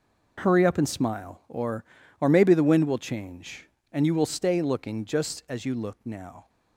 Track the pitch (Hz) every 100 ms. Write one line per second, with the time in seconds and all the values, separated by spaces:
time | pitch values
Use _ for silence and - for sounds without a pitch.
0 | _ _ _ - 190 180 180 175 147 -
1 | 123 104 90 95 _ 113 120 113 _ -
2 | - _ 139 170 196 165 147 160 147 131
3 | - 117 92 87 92 - _ _ _ 147
4 | 156 160 156 - 185 175 147 127 - 110
5 | 104 151 151 - - 127 131 123 107 -
6 | 117 104 92 - _ _ _